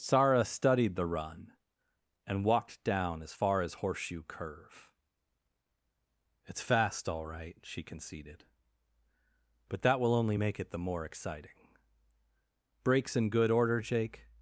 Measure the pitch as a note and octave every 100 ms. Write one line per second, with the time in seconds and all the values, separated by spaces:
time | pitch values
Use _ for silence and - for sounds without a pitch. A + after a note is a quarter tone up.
0 | - C3+ C3+ B2+ A2 - C3+ B2+ A2 F2+
1 | E2+ E2 D#2 E2 - _ _ _ _ _
2 | _ _ - G2 G2+ A#2 - - - G2
3 | F2+ D#2+ D#2+ - G2 F#2+ E2+ - G2 F2
4 | - E2+ D#2 - E2 D2+ - - - _
5 | _ _ _ _ _ _ _ _ _ _
6 | _ _ _ _ - - - A#2 G#2+ -
7 | - D#2+ D#2+ D#2+ E2 - - - D#2+ E2
8 | - D#2 D2 - _ _ _ _ _ _
9 | _ _ _ _ _ _ _ G#2 B2+ C3
10 | A#2+ A#2+ A2+ G#2 G#2 - - E2+ F2+ F2
11 | D#2 - - D2+ C#2+ _ _ _ _ _
12 | _ _ _ _ _ _ _ _ B2+ C3
13 | C3 B2+ A2 A#2 A2+ A2+ A#2 A#2 A2 A#2
14 | A2 - - -